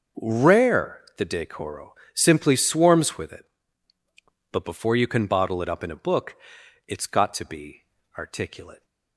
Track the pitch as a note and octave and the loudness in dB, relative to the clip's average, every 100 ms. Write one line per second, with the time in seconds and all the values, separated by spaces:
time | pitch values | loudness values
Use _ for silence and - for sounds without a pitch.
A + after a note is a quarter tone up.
0 | _ - A2 A2+ C#3+ G#3 B3+ C#3+ D2 - | _ -10 -4 4 6 6 4 0 -2 -12
1 | _ - F2 F2 D#2 - D2+ C#2+ D2 _ | _ -8 -6 -4 -6 -12 -12 -14 -18 _
2 | - - - D#3+ D#3 C3 - D#3 F3 E3+ | -14 0 2 4 2 2 0 4 6 6
3 | D3+ - D#2+ - _ _ _ _ _ _ | 2 -6 -12 -14 _ _ _ _ _ _
4 | _ _ _ _ _ F#2 - F2 A2+ A#2+ | _ _ _ _ _ -8 -8 -6 -2 0
5 | B2 A#2+ G2+ F#2+ F#2+ F2+ E2+ E2+ E2+ D2+ | 0 -2 0 0 0 -2 -4 -6 -8 -8
6 | - D#3+ - - - - - _ - G2 | -4 -4 -4 -20 -20 -20 -20 _ -12 -10
7 | - G#2 G#2 - E2 D#2 D2 - _ _ | -2 0 0 -4 -12 -14 -16 -20 _ _
8 | _ - D#2 - F#2 - E2+ E2 _ _ | _ -16 -12 -10 -10 -10 -20 -20 _ _
9 | _ | _